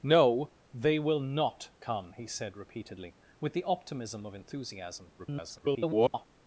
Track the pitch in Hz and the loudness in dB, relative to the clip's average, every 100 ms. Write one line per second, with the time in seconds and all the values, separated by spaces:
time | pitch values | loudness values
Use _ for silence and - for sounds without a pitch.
0 | 135 165 127 120 147 _ _ 123 143 156 | 8 8 8 6 -2 _ _ 0 2 2
1 | 151 151 135 143 139 - - _ - 107 | 2 0 0 0 0 -2 -18 _ -6 -4
2 | 90 92 113 - 107 101 95 117 - 92 | -6 -12 -10 -8 -8 -10 -12 -12 -10 -12
3 | 90 - _ _ 151 175 185 185 - 139 | -14 -16 _ _ -6 -4 -2 -4 -4 -8
4 | 113 110 104 98 90 - 127 98 87 - | -8 -10 -10 -12 -12 -10 -10 -10 -12 -12
5 | 87 - 90 143 - - 143 139 160 110 | -16 -14 -8 -8 -10 -4 -2 0 2 4
6 | 233 - - _ | 4 2 -10 _